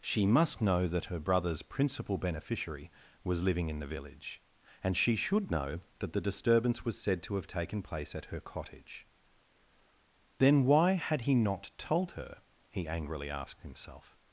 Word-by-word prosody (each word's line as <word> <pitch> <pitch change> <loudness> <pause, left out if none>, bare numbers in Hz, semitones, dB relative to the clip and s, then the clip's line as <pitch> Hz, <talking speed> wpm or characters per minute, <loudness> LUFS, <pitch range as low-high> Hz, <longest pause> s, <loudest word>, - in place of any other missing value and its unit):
She 105 -3 +1
must 130 +7 +5
know 90 -4 +3
that 90 0 -2
her 85 - -5
brother's 85 -1 +1
principal 135 -8 -1
beneficiary 85 -4 -5 0.3
was 90 -1 -1
living 90 -3 +1
in 75 -1 -5
the 75 - -6
village, - - -10 0.4
and 95 -1 0
she 115 -2 +4
should 200 - +1
know 75 +3 -2 0.2
that - - -5
the - - 0
disturbance 115 +5 +3
was 115 -4 -2
said 95 -4 0
to 100 - -4
have 100 - -3
taken 90 +3 -4
place 75 -4 -7
at - - -8
her - - -7
cottage. - - -12 1.3
Then 135 0 +7
why 155 +7 +7
had 155 -7 -1
he 140 +2 +3
not 105 -5 +1
told 175 +3 -1
her, - - -11 0.3
he 85 - -5
angrily 80 -2 -5
asked 70 -2 -7
himself. - - -14
95 Hz, 170 wpm, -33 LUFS, 85-125 Hz, 1.3 s, Then